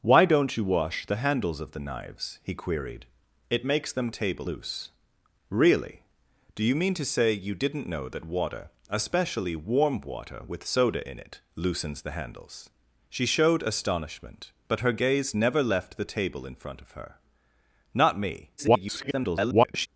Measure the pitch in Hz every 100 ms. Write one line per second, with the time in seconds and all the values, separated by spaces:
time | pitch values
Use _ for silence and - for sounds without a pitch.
0 | 107 139 180 151 139 - 98 90 80 -
1 | - 104 143 139 92 76 78 76 71 62
2 | 50 - - - - 90 - 78 64 58
3 | - _ _ _ _ 120 127 151 - -
4 | 120 - 101 76 71 73 - - - _
5 | _ _ _ _ _ 104 165 110 - -
6 | _ _ _ _ _ - 110 143 185 180
7 | 139 - 113 107 98 95 139 147 - 80
8 | 65 - 82 90 80 58 - _ _ 107
9 | - 175 175 - 90 80 80 127 151 120
10 | 69 58 57 64 - 87 - 127 123 78
11 | - - - - _ - 90 82 78 71
12 | 76 80 62 - 50 - - _ _ _
13 | _ - 120 - 160 165 113 - - 87
14 | 76 - - - - _ _ 110 123 107
15 | 127 139 131 107 117 147 123 92 - -
16 | 101 - 92 65 65 64 69 65 - -
17 | - - _ _ _ _ _ _ _ 117
18 | 156 95 98 - - - 107 113 98 -
19 | 135 131 113 85 107 98 120 - -